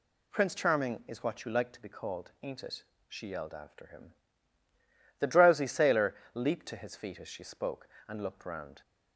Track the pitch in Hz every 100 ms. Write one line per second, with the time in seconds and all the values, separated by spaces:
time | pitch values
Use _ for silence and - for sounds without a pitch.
0 | _ _ _ - 196 - 180 151 131 113
1 | - 117 117 - 120 113 123 - 104 -
2 | 110 90 - _ 139 131 - - _ _
3 | _ - 104 90 78 76 73 - - 69
4 | 85 _ _ _ _ _ _ _ _ _
5 | _ _ 135 160 175 151 131 - 151 113
6 | 101 - - 120 127 175 - 107 101 -
7 | 104 87 87 - - - 98 - - -
8 | - 107 101 - 90 80 71 - _ _
9 | _